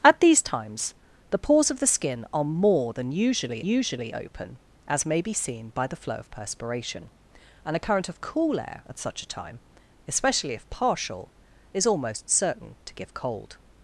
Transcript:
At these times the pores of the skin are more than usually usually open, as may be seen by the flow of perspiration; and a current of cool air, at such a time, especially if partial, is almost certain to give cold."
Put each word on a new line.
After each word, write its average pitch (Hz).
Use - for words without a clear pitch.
At 320
these 330
times 110
the 196
pores 302
of 269
the 269
skin 123
are 151
more 160
than 127
usually 156
usually 208
open, -
as 147
may 160
be 220
seen 113
by 127
the 160
flow 113
of -
perspiration; 110
and 156
a 165
current 196
of -
cool 302
air, -
at -
such -
a -
time, 101
especially 151
if -
partial, 175
is 196
almost 135
certain 113
to -
give -
cold." 107